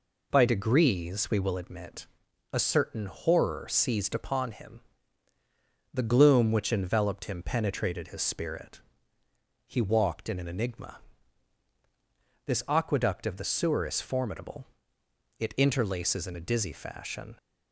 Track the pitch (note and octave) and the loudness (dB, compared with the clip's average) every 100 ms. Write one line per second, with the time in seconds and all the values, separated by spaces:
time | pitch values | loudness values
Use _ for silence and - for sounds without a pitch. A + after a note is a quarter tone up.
0 | _ _ _ C#3 A#2+ G#2 G#2+ C3 D#3 F2+ | _ _ _ 6 6 4 4 4 4 2
1 | E2+ G2 - G2+ F#2+ F2+ F2 F2 F2 - | -2 -4 0 0 0 -2 -6 -12 -12 -14
2 | - _ _ _ _ B2+ - D#3 - A2+ | -18 _ _ _ _ -4 0 0 0 -4
3 | G2 - - E3+ G2+ D2+ - - - A2 | -8 -2 2 4 2 -2 -4 -2 0 -2
4 | - - - C3+ B2 G2 - A2+ _ _ | -2 -6 -4 -4 -4 -8 -16 -18 _ _
5 | _ _ _ _ _ _ _ _ _ B2+ | _ _ _ _ _ _ _ _ _ -4
6 | A#2 B2 D3 C3 A2+ A2 - G#2 F#2 A2 | 2 8 8 8 4 2 0 -2 2 2
7 | G#2 F#2+ - F2+ - A#2+ G#2 - G2 F2 | 0 -2 -6 -6 -2 0 0 -2 -4 -4
8 | E2 - - - E2+ D#2+ - - _ _ | -8 -6 -6 -4 -6 -8 -12 -20 _ _
9 | _ _ _ _ _ _ _ C3 G2 A2 | _ _ _ _ _ _ _ -2 2 2
10 | F#2+ - - F#2 E2+ F2+ B2 - - - | 2 -2 -6 -6 -4 -4 -4 -6 -14 -16
11 | - _ _ _ _ _ _ _ _ _ | -20 _ _ _ _ _ _ _ _ _
12 | _ _ _ _ - B2+ - D3+ - C3+ | _ _ _ _ -4 -4 2 0 2 2
13 | A2+ - - F#2+ G2 - E3+ A#2+ D#2 - | 2 0 -6 -4 -6 -2 0 0 0 -4
14 | - B2+ A#2+ E2 - - - _ _ _ | -2 -2 -2 -4 -10 -12 -16 _ _ _
15 | _ _ _ _ A2+ - C#3 C3+ G#2 F2+ | _ _ _ _ -4 2 2 2 0 -2
16 | F2 F#2+ F2 E2+ E2+ A#2 G2 C#2+ - - | -2 -4 -6 -8 -2 -2 -2 -8 -12 -10
17 | - - A2 A2+ _ _ _ | -10 -10 -12 -16 _ _ _